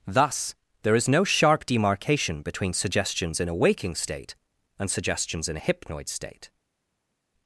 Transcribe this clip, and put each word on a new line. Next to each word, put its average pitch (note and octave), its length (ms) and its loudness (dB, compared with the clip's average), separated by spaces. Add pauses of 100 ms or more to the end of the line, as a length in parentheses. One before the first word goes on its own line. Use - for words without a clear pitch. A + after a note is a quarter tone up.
Thus B2+ 480 0 (260)
there A2 140 4
is A#2+ 140 2
no D#3+ 160 6
sharp - 400 4
demarcation G#2 760 0
between F2+ 300 -4
suggestions F2+ 680 -2
in F2 100 0
a E2+ 40 -2
waking G#2+ 420 0
state - 380 -8 (440)
and G2 120 -4
suggestions F2 580 -4
in D#2 100 -6
a D#2 80 -8
hypnoid E2 460 -4
state. - 420 -12 (960)